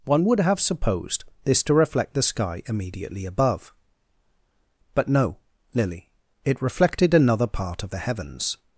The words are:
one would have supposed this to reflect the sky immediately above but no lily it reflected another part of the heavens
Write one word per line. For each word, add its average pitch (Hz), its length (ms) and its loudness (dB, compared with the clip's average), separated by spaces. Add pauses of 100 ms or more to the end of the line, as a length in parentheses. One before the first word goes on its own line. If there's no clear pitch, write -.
one 151 200 4
would 220 140 4
have 185 200 2
supposed - 640 -2 (200)
this 131 200 2
to 147 100 0
reflect 147 400 2
the 139 80 -2
sky 92 440 -4
immediately 95 600 -6
above 95 480 -2 (1200)
but - 120 2
no 135 300 0 (360)
lily 92 360 -4 (340)
it 135 180 -2
reflected 170 520 2
another 120 340 4
part 90 360 -6
of 98 100 -10
the 90 80 -6
heavens 82 600 -8 (180)